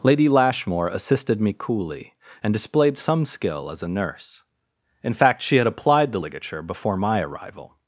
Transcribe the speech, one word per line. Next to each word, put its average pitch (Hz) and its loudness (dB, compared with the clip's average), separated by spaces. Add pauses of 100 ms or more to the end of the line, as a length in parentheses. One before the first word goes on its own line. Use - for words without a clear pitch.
Lady 147 6
Lashmore 127 2
assisted 104 -2
me 104 0
coolly 85 -6 (280)
and 104 0
displayed 147 2
some 160 0
skill 76 -6
as 80 -10
a 85 -6
nurse. 92 -6 (640)
In 120 -2
fact 127 4
she - 2
had 120 4
applied 147 2
the 104 -4
ligature 78 -8
before 95 -4
my 104 0
arrival." 76 -10 (120)